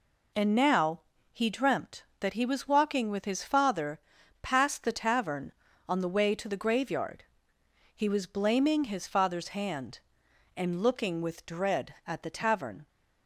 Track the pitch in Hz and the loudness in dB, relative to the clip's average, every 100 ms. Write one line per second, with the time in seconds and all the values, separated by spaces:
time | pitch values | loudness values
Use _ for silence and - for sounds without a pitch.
0 | _ _ _ 214 208 214 285 220 156 170 | _ _ _ 0 2 4 6 4 2 -2
1 | _ _ _ - 226 196 269 202 - - | _ _ _ -4 -4 2 2 2 -2 -20
2 | _ _ 196 202 247 269 - 285 294 277 | _ _ -4 -2 -2 -2 2 2 4 0
3 | 220 202 202 190 - 277 277 185 147 151 | -2 -4 -4 -6 0 2 2 0 -4 -8
4 | _ _ _ _ - 262 285 - 240 - | _ _ _ _ -2 0 0 -2 -6 -2
5 | 226 247 185 143 143 _ _ _ - 185 | 0 0 -2 -6 -8 _ _ _ -4 -2
6 | 185 190 208 214 214 196 220 233 269 151 | 0 2 2 0 -4 -2 2 2 0 -2
7 | 101 - - _ _ _ _ _ _ _ | -2 -8 -20 _ _ _ _ _ _ _
8 | 214 202 185 196 208 240 285 311 269 196 | 0 0 -2 0 2 4 4 4 0 -4
9 | - 202 190 175 - 202 202 147 117 - | 0 2 2 0 -6 -6 -4 -4 -8 -14
10 | _ _ _ _ _ - 180 175 226 254 | _ _ _ _ _ -4 -2 2 0 0
11 | 202 165 165 160 - 170 196 165 123 - | -4 -2 -4 -6 -12 -2 0 0 -4 -14
12 | - 160 165 - 226 214 131 101 147 _ | -10 -8 -8 -4 -2 0 -4 -10 -18 _
13 | _ _ | _ _